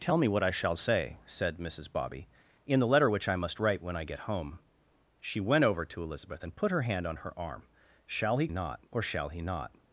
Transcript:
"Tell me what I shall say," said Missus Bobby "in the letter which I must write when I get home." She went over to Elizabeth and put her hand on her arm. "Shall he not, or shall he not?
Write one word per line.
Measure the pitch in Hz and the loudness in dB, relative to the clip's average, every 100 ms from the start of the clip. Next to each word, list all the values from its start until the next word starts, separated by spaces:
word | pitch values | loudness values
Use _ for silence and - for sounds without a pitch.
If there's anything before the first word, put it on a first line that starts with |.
"Tell | - 160 | 4 4
me | 127 | 4
what | 101 | 4
I | 92 | 2
shall | 92 90 | 2 0
say," | 85 - 107 65 - - | 0 2 2 0 -8 -6
said | - 90 80 | -2 -2 -2
Missus | 85 - 73 | -6 -6 -4
Bobby | 78 64 67 - _ _ _ | -4 -4 -8 -14 _ _ _
"in | - 135 | 2 4
the | 117 | 6
letter | 139 135 | 6 6
which | 104 - | 4 0
I | |
must | 92 87 - | 0 -2 0
write | 107 95 | 0 2
when | 87 | -2
I | 85 | -6
get | 76 73 | -6 -8
home." | - 98 73 80 _ _ _ _ _ _ | -4 -4 -4 -10 _ _ _ _ _ _
She | - 110 | -6 -4
went | 98 151 | 2 4
over | 127 85 | 6 4
to | 80 - | -4 -6
Elizabeth | 82 76 90 76 | -6 -8 -10 -10
and | 85 | -10
put | - 208 | -2 0
her | 180 | 0
hand | 120 92 | 0 -2
on | 87 80 | -2 -6
her | 90 87 | -10 -8
arm. | 85 58 - _ _ _ - | -8 -8 -16 _ _ _ -8
"Shall | - 107 123 | -2 0 0
he | 160 | 0
not, | 87 80 58 _ | -2 -4 -6 _
or | 117 | -4
shall | 107 85 73 | -2 -2 -4
he | 82 | -4
not? | 87 85 58 _ _ | -4 -4 -6 _ _